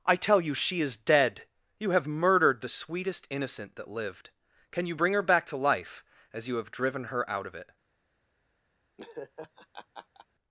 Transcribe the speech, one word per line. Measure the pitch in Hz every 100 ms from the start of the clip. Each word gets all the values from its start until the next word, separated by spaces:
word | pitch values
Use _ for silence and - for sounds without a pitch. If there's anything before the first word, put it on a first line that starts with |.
"I | -
tell | 180 - 208
you | 165
she | 135 - 180
is | 147 120
dead! | - 151 123 - - _ _ _
You | 220
have | 180 135
murdered | 151 180 190 156 123
the | 123
sweetest | - - 175 190 175 -
innocent | 139 135 - 101
that | - -
lived! | 110 107 92 - _ _ _ _
Can | - 175
you |
bring | 156 175
her | 202
back | 190 175 -
to | 139
life, | 139 139 - - _ _ _
as | 117 113
you |
have | 120 104
driven | - 131 131 120
her | 123 -
out | 101 95
of |
it? | 87 90 _ _ _ _ _ _ _ _ _ _ _ _ - - 165 135 - 160 _ - - - - - _ - _ _